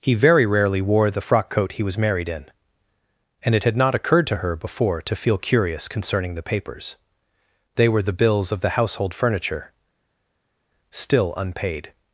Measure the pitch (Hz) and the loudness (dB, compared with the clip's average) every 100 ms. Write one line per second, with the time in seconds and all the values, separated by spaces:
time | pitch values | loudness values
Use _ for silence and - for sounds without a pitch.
0 | - 113 139 170 110 104 101 98 95 107 | 2 4 6 6 4 2 2 0 2 2
1 | 107 98 - 113 - - 98 - 101 95 | 2 0 2 0 2 -2 -2 -4 -4 0
2 | 107 95 85 80 73 _ _ _ _ _ | -2 -2 -4 -8 -12 _ _ _ _ _
3 | _ _ _ _ - 113 120 110 131 123 | _ _ _ _ 0 2 2 2 0 0
4 | - 170 160 107 90 82 - - 107 82 | 2 2 2 -4 -4 -6 -8 -2 -2 -2
5 | - 104 120 101 - 123 92 80 - - | -4 -2 0 -2 2 0 2 -2 -4 -4
6 | - 101 90 82 - 107 - - - - | -2 -2 -4 -8 -6 -6 -6 -12 -14 -16
7 | _ _ _ _ _ _ _ - 117 110 | _ _ _ _ _ _ _ 2 4 4
8 | 98 87 113 104 95 98 92 - 113 - | -2 2 2 2 -2 -2 -2 0 -2 -2
9 | 95 - 123 101 - 76 - _ _ _ | -6 -2 -2 0 -4 -8 -10 _ _ _
10 | _ _ _ _ _ _ _ _ _ - | _ _ _ _ _ _ _ _ _ -8
11 | - 131 92 - 95 - 98 78 - _ | 0 2 2 -4 -6 -4 -6 -6 -12 _
12 | _ | _